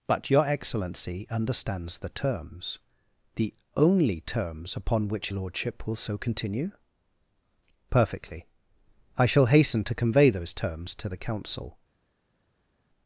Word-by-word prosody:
"But - - -1
your 145 +3 +5
Excellency 100 -9 -1
understands 110 -7 0
the 95 - -9
terms 90 -8 -5 0.6
the 110 -2 -2 0.2
only 150 - +4
terms 85 +2 -3
upon 110 +1 -2
which 105 -1 -3
lordship 100 +5 -5
will 110 - -3
so 110 -2 +1
continue?" 115 - -3 1.2
"Perfectly. - - 0 0.7
I 125 - +5
shall 135 +2 +5
hasten 135 -5 +6
to 120 - -2
convey 125 +5 +6
those 90 -6 -2
terms 85 +2 -4
to 105 - -6
the 90 - -9
Council. 110 -1 -4
110 Hz, 120 wpm, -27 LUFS, 90-125 Hz, 1.2 s, hasten